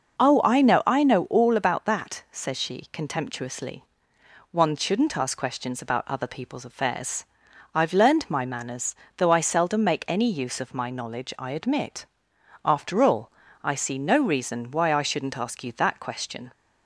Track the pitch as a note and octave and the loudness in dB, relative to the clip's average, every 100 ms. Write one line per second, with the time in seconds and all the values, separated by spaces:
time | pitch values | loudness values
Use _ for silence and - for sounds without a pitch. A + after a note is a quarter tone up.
0 | _ - C4+ C#4+ - B3+ C4 E3+ - C4+ | _ 2 4 6 4 6 6 6 4 2
1 | C#4+ G3+ - G#3+ A#3 A3 F#3 E3 - G3+ | 4 4 4 4 4 2 0 0 -2 -4
2 | - - _ - - C3+ - B2+ - - | -6 -14 _ -10 -8 -6 -6 -8 -12 -8
3 | D3 D#3+ D3 - B2+ - C3 - _ _ | -6 -6 -6 -8 -10 -8 -10 -12 _ _
4 | _ _ _ - _ E3+ D#3 D3 - G3+ | _ _ _ -20 _ 2 2 2 -2 2
5 | D4+ - C3 - C3 - C3 B2+ B2+ B2 | 2 0 -4 -2 -6 -6 -8 -8 -4 -4
6 | - C3+ - - B2 C3 B2 - C3 - | -2 -6 -6 -8 -12 -12 -16 -4 -4 -2
7 | - - - _ _ - - D#3+ E3 F#3 | -8 -8 -10 _ _ -20 -6 -2 2 6
8 | A#3 D#4+ - D3 B2+ A#2+ A#2+ B2 - - | 6 4 0 -4 -4 -6 -10 -8 -8 -10
9 | - - F3 E3 - E3+ F3 G#3+ G3+ D#3 | -20 0 4 4 2 0 2 2 0 0
10 | - F3 A#3+ D#3+ B2 - B2+ C3+ B2 B2+ | -2 0 0 0 -6 -6 -8 -6 -6 -6
11 | A#2 A#2 B2+ - B2+ D3 A#3+ G3+ - - | -8 -8 -10 -10 -8 -4 -2 -2 -4 -10
12 | - _ _ _ _ - - D3 - F#3 | -18 _ _ _ _ -4 0 0 0 4
13 | C4 A2+ A2+ _ _ _ D3 C#3 - C3+ | 4 4 -4 _ _ _ -6 -4 -4 -4
14 | C#3+ C#4 B3 C#3 B2 A#2+ A#2+ D3 E3+ D3 | 2 2 4 0 -2 -6 -4 0 2 2
15 | C#3 D3 C3+ C3 A#2 - B2 - F3 - | 0 -4 -6 -6 -8 -8 -10 -2 -2 -2
16 | - A#2 - - B2 _ _ _ | -10 -8 -10 -10 -14 _ _ _